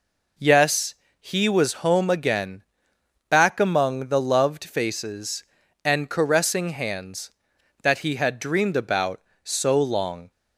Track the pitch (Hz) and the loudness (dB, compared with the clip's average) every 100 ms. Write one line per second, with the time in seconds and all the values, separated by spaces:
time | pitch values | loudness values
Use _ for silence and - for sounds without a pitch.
0 | _ _ _ _ 143 143 151 - - - | _ _ _ _ 4 6 6 0 -6 -12
1 | _ _ - 185 214 190 139 - 165 180 | _ _ -6 0 2 2 0 0 0 2
2 | 185 180 135 107 95 95 _ _ _ _ | 2 0 0 -2 -4 -12 _ _ _ _
3 | _ _ _ 156 175 - 196 160 135 131 | _ _ _ 4 4 2 0 2 0 -2
4 | 131 139 131 127 139 151 - - 113 - | -2 -2 2 2 2 -2 -8 -4 -4 -4
5 | 110 104 107 - _ _ _ _ 147 147 | -10 -10 -10 -12 _ _ _ _ -2 -2
6 | 143 - 147 156 170 185 175 139 113 95 | -2 -2 2 2 2 -4 -6 -6 -8 -8
7 | 95 95 - _ _ _ _ _ 139 139 | -10 -14 -16 _ _ _ _ _ -2 -2
8 | 160 135 135 123 139 175 208 143 110 98 | -4 -2 -4 -4 -4 -2 0 -2 -2 -2
9 | 92 - _ _ - - 135 139 135 110 | -2 -6 _ _ -10 -4 0 2 0 -2
10 | 92 87 87 _ _ | -4 -8 -16 _ _